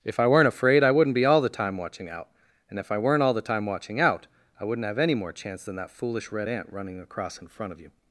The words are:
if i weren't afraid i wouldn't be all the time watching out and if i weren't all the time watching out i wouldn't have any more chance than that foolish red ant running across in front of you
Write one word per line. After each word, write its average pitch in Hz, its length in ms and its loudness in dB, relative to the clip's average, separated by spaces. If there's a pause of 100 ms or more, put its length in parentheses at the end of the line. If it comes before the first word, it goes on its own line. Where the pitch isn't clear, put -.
if - 160 -4
i 120 80 4
weren't 143 200 6
afraid 131 360 4
i 131 60 6
wouldn't 139 240 4
be 123 120 2
all 151 160 6
the 123 80 0
time 98 280 -4
watching 87 320 -10
out 85 180 -12 (440)
and 101 80 -8
if 95 120 -8
i 104 60 0
weren't 139 240 2
all 131 140 2
the 110 60 -2
time 107 260 -4
watching 101 320 -6
out 143 260 2 (340)
i - 40 -8
wouldn't 113 240 -4
have 104 100 -4
any 156 160 2
more 98 180 -2
chance 95 340 -12
than 95 120 -8
that 92 140 -8
foolish 117 420 -6
red 107 180 -4
ant 117 240 -6
running 95 280 -10
across 90 420 -10
in 87 60 -18
front 95 260 -10
of 80 80 -16
you 76 100 -20 (200)